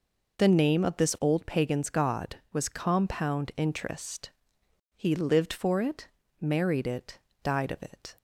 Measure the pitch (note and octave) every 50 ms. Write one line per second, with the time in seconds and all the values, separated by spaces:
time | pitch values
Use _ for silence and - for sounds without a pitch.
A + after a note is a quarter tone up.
0 | _ _ _ _ _ _ _ - G3+ G3 F#3 E3 D3+ D3 D#3 E3 F#3+ F3+ E3 -
1 | D#3+ D#3 - - D#3 D3 D3+ E3 - - - E3+ D#3 C#3 D3 C#3+ C#3+ - - D#3+
2 | D3 C3 A#2 A#2 - - - - _ _ - D3+ C#3 - _ - - F3 F3 F#3+
3 | G3 F#3+ - - E3 D3 C#3+ C#3+ C#3+ - - - D#3 D#3 D3+ - - - - -
4 | - - - - - - _ _ _ _ _ _ _ _ _ _ _ _ _ _
5 | - D#3 D#3 E3+ E3+ C#3 D3 D#3+ E3 - - - - F#3 F3+ F#3+ A3 C#4 D#4 -
6 | - _ _ _ _ _ _ _ D#3+ D3+ D3+ D#3 F3+ F#3 D#3+ C3 B2+ B2 B2 B2
7 | _ - - - _ _ _ _ _ C#3+ C#3 C#3 C3+ C3 - - - - - _
8 | _ - - _